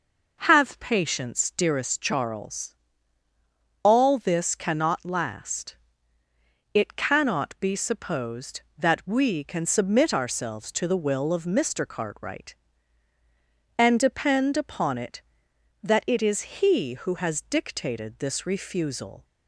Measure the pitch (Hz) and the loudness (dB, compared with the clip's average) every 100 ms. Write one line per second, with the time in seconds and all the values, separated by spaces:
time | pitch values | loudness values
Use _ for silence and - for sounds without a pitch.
0 | _ _ _ _ - 302 269 - - 220 | _ _ _ _ 6 6 6 -6 0 0
1 | 156 - 123 117 - - 170 143 120 - | 0 -4 -4 -4 -4 0 2 2 -2 -4
2 | - 143 117 110 - - - _ _ _ | -2 0 0 -4 -8 -10 -12 _ _ _
3 | _ _ _ _ _ _ _ _ 208 226 | _ _ _ _ _ _ _ _ 4 6
4 | 269 269 202 170 - - - 156 160 175 | 6 2 2 0 0 -4 -2 0 0 0
5 | 175 180 143 98 - - - - _ _ | -4 -4 -4 -8 -10 -8 -10 -18 _ _
6 | _ _ _ _ _ _ _ 208 202 - | _ _ _ _ _ _ _ 0 0 -4
7 | - 294 277 160 135 - 190 196 - - | 0 2 2 0 -4 -4 -4 -4 -4 -6
8 | - 139 117 117 - - _ - 170 160 | -4 -4 -4 -8 -10 -16 _ -2 2 2
9 | - 233 277 160 143 170 170 - 190 220 | 0 0 0 -2 -4 -4 0 0 4 4
10 | 320 190 123 - 120 110 - - 170 185 | 4 0 -2 -4 -6 -8 -10 -6 -2 0
11 | 143 135 151 175 170 214 320 - 147 - | 0 0 0 -2 0 0 0 -4 -6 -6
12 | 107 - 95 - - - _ _ _ _ | -8 -8 -12 -12 -16 -20 _ _ _ _
13 | _ _ _ _ _ _ _ - 240 233 | _ _ _ _ _ _ _ 2 4 6
14 | 269 - 294 269 269 285 294 - 160 123 | 2 2 0 2 2 0 -4 -2 -2 -2
15 | 120 - _ _ _ _ _ _ 185 220 | -8 -12 _ _ _ _ _ _ 0 2
16 | - 240 214 208 - - 392 311 123 127 | 2 0 0 -2 -8 0 2 2 0 -6
17 | - 180 175 156 _ 339 - - 147 117 | -6 -2 -2 -4 _ -4 -2 -6 -6 -4
18 | 110 117 139 - 180 190 - 185 151 123 | -8 -6 -4 -4 -4 -4 -4 -4 -4 -4
19 | 98 - _ _ | -10 -14 _ _